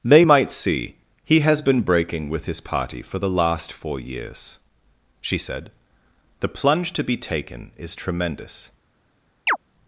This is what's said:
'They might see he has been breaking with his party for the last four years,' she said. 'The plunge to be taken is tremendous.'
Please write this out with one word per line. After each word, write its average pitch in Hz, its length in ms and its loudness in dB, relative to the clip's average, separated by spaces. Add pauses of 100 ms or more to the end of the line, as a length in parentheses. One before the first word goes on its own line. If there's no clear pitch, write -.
'They 151 220 8
might 143 280 6
see 71 440 -2 (300)
he 156 160 6
has 151 200 4
been 131 200 2
breaking 85 480 0
with 78 160 -4
his 85 160 -4
party 65 400 -6
for - 180 -8
the 95 120 -2
last 85 440 0
four 73 260 -6
years,' 60 600 -12 (640)
she - 180 -2
said. 71 320 -8 (680)
'The - 100 -2
plunge 165 440 0
to 147 80 -2
be 123 160 -2
taken 60 580 -8
is 82 200 -8
tremendous.' 85 720 -6 (1160)